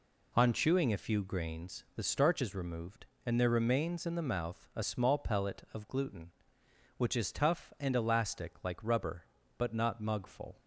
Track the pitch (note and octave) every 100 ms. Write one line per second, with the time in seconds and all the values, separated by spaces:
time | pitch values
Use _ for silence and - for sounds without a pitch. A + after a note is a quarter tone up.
0 | _ _ _ - B2 A2+ D3+ F#3 C#3 G2+
1 | - G#2+ F#2+ F#2+ E2 D#2+ F2+ - - -
2 | - - D3 E3+ A2 G2 F2 E2 F2 -
3 | - _ - A#2+ A#2+ A#2 A#2 C3 E3 F3
4 | E3+ E3+ D3+ F#2 E2 F2+ - - G#2 -
5 | B2 C#3 - G#2 G2 - - A2 G#2+ C3
6 | C3+ G2 E2+ _ _ _ _ _ _ _
7 | A#2+ B2 G#2 - D3+ E3+ - - C#3 B2
8 | A2+ A2+ A2 - E2+ - F2+ F2+ A2 A#2
9 | E2 E2+ - _ _ _ A#2+ A2+ A#2 G2+
10 | G#2+ G#2+ F#2 - - -